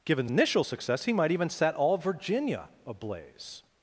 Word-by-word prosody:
Given 135 -7 0
initial 135 - +3
success, - - -3
he 240 - +1
might 165 -7 +2
even 175 -2 0
set 160 0 +1
all 150 +8 +2
Virginia 195 +7 -3 0.2
ablaze. 105 -5 -12
165 Hz, 155 wpm, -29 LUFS, 135-195 Hz, 0.2 s, initial